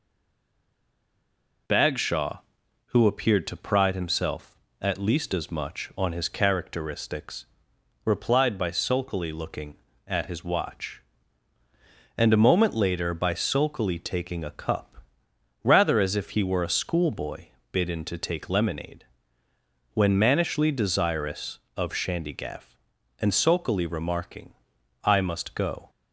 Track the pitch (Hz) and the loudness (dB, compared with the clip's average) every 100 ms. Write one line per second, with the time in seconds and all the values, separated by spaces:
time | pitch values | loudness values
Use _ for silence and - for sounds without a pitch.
0 | _ _ _ _ _ _ _ _ _ _ | _ _ _ _ _ _ _ _ _ _
1 | _ _ _ _ _ _ _ 104 151 131 | _ _ _ _ _ _ _ 2 2 0
2 | - 80 73 - _ _ _ _ _ 120 | -2 0 -2 -6 _ _ _ _ _ 4
3 | 110 - - 101 - - - 101 95 92 | 4 4 2 2 0 -12 0 2 2 0
4 | 87 - 85 71 - _ _ _ 98 95 | -4 -2 -2 -4 -10 _ _ _ -4 0
5 | 101 147 - 90 76 80 71 - - - | 0 0 0 -4 -2 -4 -6 -8 -12 -4
6 | 95 82 85 - 101 95 - 82 78 73 | -2 -2 -6 0 2 2 -4 -6 -6 -8
7 | - 76 - - - _ _ _ _ _ | -8 -8 -8 -16 -16 _ _ _ _ _
8 | - 101 - 123 131 95 87 - - 127 | -2 -2 2 2 2 0 -4 -4 0 -2
9 | 131 98 85 78 80 - 76 - _ _ | 0 -4 -4 -4 -8 -8 -10 -14 _ _
10 | - 90 82 85 87 85 78 - - - | -6 -4 -4 -8 -4 -4 -4 -10 -14 -14
11 | _ _ _ _ _ _ _ _ _ _ | _ _ _ _ _ _ _ _ _ _
12 | _ - 113 107 117 180 220 113 98 87 | _ 2 4 8 8 6 4 2 0 2
13 | 87 85 90 85 - 139 151 147 104 85 | -2 0 -2 -2 -2 0 0 0 -2 -2
14 | - 90 85 87 76 - - 87 - - | -4 -6 -4 -6 -6 -6 -4 -4 -6 -20
15 | - _ _ _ _ _ 113 170 180 117 | -20 _ _ _ _ _ 4 4 4 2
16 | 95 101 - 110 92 92 85 - - 170 | 2 0 -2 -2 0 0 0 -2 0 0
17 | 175 110 76 73 85 _ _ 95 87 82 | 0 -2 -6 -8 -14 _ _ -2 -2 -4
18 | 80 87 - 82 - 95 110 73 - - | -6 -8 -6 -6 0 0 0 -2 -10 -16
19 | _ _ _ _ _ _ _ _ _ - | _ _ _ _ _ _ _ _ _ 2
20 | 101 98 110 147 170 - 156 135 98 98 | 4 6 4 4 0 0 0 2 0 2
21 | 85 80 73 73 - - _ - 87 - | 0 0 -4 -6 -12 -14 _ -4 -4 -2
22 | - 87 78 - 62 50 _ _ _ _ | -4 -4 -6 -8 -10 -10 _ _ _ _
23 | _ _ 104 - - 175 - 98 85 82 | _ _ 0 2 2 2 0 -2 -2 -2
24 | 82 87 87 - - _ _ _ _ _ | -2 -2 -4 -16 -16 _ _ _ _ _
25 | - 101 92 82 - - 92 - - _ | 2 2 2 -4 -6 -4 -4 -4 -14 _
26 | _ | _